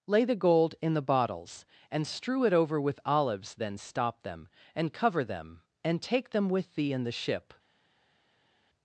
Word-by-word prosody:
Lay 210 +4 +5
the 255 0 +2
gold 165 -5 +5
in 160 0 +1
the 150 - +1
bottles 120 - 0 0.3
and 150 0 -1
strew 255 - -2
it 225 -5 +5
over 160 -3 +4
with 140 0 -1
olives: 135 -9 +1
then 105 -3 -6
stop 115 +1 -4
them 85 -5 -11 0.2
and 155 0 -2
cover 225 -11 +1
them 85 -7 -10 0.2
and 165 0 0
take 245 0 -1
them 205 -3 +1
with 185 -1 -1
thee 145 -2 -1
in 130 -2 -2
the 120 - -3
ship." - - -4
150 Hz, 175 wpm, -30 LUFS, 115-180 Hz, 0.3 s, Lay